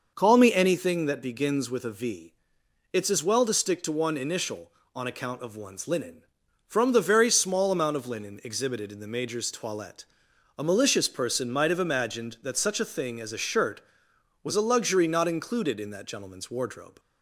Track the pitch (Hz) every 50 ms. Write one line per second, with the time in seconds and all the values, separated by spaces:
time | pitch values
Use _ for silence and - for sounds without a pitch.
0 | _ _ _ - 185 208 233 247 247 233 202 185 185 190 185 165 - 180 175 170
1 | 160 143 143 131 120 131 117 113 143 143 143 139 127 117 127 123 - - 104 101
2 | 120 120 101 85 82 80 _ _ _ _ _ _ _ _ _ _ _ _ - 185
3 | 180 - 202 - 151 185 220 240 254 220 214 - - 196 175 - - 165 151 151
4 | 160 160 156 139 131 147 175 180 - - 113 85 85 _ _ _ _ _ _ 127
5 | 123 123 123 - 131 123 127 123 123 117 101 107 104 95 95 95 - 139 135 156
6 | 110 87 82 - _ _ _ _ _ _ _ _ _ _ - 202 240 262 240 233
7 | 165 165 208 226 233 240 - - - 190 185 185 196 196 190 180 156 151 151 143
8 | 117 123 120 107 104 101 101 104 - 123 110 107 131 135 127 107 104 101 104 104
9 | 104 104 113 123 127 117 117 120 107 - - - - 113 107 107 101 90 - -
10 | - _ _ _ _ _ _ _ _ _ _ - 143 165 185 226 277 269 - -
11 | - - - - 127 117 - - 131 120 123 143 151 165 175 170 185 165 143 131
12 | 120 113 - 117 117 117 113 _ - 135 127 - - 208 208 - 220 - - -
13 | 139 123 117 117 113 107 113 98 - - - 226 170 113 98 - _ _ _ _
14 | _ _ _ _ _ _ _ _ _ 143 - 208 214 226 247 247 220 - 185 190
15 | 170 160 160 165 170 175 165 160 - - 240 240 208 151 113 101 104 104 104 98
16 | 101 - - 104 98 95 95 95 - - 120 123 127 107 - - 87 87 _ -
17 | _ _ _ _